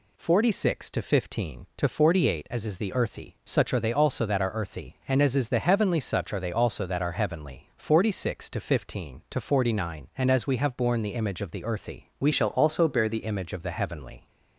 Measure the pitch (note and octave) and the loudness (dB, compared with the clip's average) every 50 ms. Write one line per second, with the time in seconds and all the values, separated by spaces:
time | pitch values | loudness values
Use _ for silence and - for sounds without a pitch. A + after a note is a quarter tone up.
0 | _ _ _ _ - - E3 G3+ A3 B3 G3 - - B2 E2 _ - - - - | _ _ _ _ 0 2 4 4 4 2 2 2 0 0 -2 _ -8 -4 -4 -4
1 | - - D3+ C3+ - - - A#2 F#2+ D#2+ - A#1+ - _ _ - - C3 - - | 0 2 2 2 2 0 -4 -4 -4 -4 -6 -12 -16 _ _ -2 -2 -2 2 4
2 | D3+ D#3+ F3+ F#3+ D#3 G#2+ F2 D#2 - - A#2+ A#2 G#2 A2 F#2 - A2 F#2+ - B2+ | 4 4 6 4 4 2 2 0 -6 -6 -6 -4 -4 -4 -4 -4 -4 -2 0 0
3 | A#2+ - - - G2+ - _ _ _ - - D#3 C3 - - A#2+ A2+ A2 A#2 C#3 | 0 0 -2 -12 -14 -14 _ _ _ -2 0 0 2 2 0 0 0 0 2 2
4 | D3+ D3 - - A#2+ G2 G#2 F#2+ F#2+ F#2+ - A2 G#2 - - F2+ D2+ F2+ - _ | 2 2 2 0 0 0 2 0 0 0 0 -2 -4 -4 -6 -10 -10 -10 -16 _
5 | _ - C3+ C3+ C#3+ C3+ A#2+ C#3 A#2+ - - A2 - E3 F#3+ G3 A3 F#3+ F3 D#3+ | _ 0 2 2 4 4 2 0 0 2 0 0 4 2 2 4 2 0 2 0
6 | - - - F#2 E2 - - F#2+ F2+ F2+ E2+ A2+ A#2+ A#2+ - - G2 E2+ F2+ E2+ | 0 0 0 -2 -2 -2 -6 -4 -4 -2 0 2 2 2 2 -2 -4 -2 -2 -2
7 | F2+ F2 E2 - A2 E2+ F2 D#2 D2+ C#2 C2 B1+ - _ _ _ - - D3+ E3 | -2 -2 0 -2 -2 -2 -2 -8 -8 -12 -12 -14 -18 _ _ _ 0 4 4 4
8 | G3+ A3+ - - - - - - - - - A#2 - - C#3+ B2 - - - G2+ | 4 2 -2 0 -2 -4 -4 -4 -10 -8 -8 -8 0 0 0 0 0 -4 -8 -8
9 | E2+ D2 C2 E2 _ _ - B2+ - - D3 C3+ B2 A#2+ A2 G#2 F2 E2+ D#2+ D#2 | -8 -8 -12 -16 _ _ -6 -6 -2 0 0 2 2 2 2 0 -2 -2 -6 -10
10 | C2 - _ - C3 B2+ C3 B2+ - - C3+ A2 C#3 C#3+ - - B2 A#2+ A#2+ A#2 | -12 -12 _ 0 2 2 2 2 2 0 0 0 0 -2 0 0 0 0 2 0
11 | G#2+ G#2 F#2 A#2 A2+ G#2 F#2 - G2 E2+ - F#2+ D#2 A2+ A2+ G2+ - - D2 - | -2 -2 -2 0 -2 -2 -2 -2 -6 -6 -6 -6 -4 -4 -4 -4 -4 -8 -10 -12
12 | - _ _ _ C3+ D3 D3 - B2 G#2+ - B2+ C#3+ D3+ - - E3+ D3+ C3 A#2+ | -14 _ _ _ 0 0 2 2 0 0 4 4 2 4 4 2 2 4 4 2
13 | A2 A2 A2 A2+ - A2 G#2+ G2 F2+ - - E2+ D#2+ F2+ E2+ - G#2 E2+ E2+ D2+ | 2 2 0 -2 -2 -2 -2 -2 -2 -4 -6 -4 -4 -6 -2 -2 -2 -2 -2 -10
14 | C2 A#1+ - - _ _ _ _ _ _ _ | -10 -12 -14 -16 _ _ _ _ _ _ _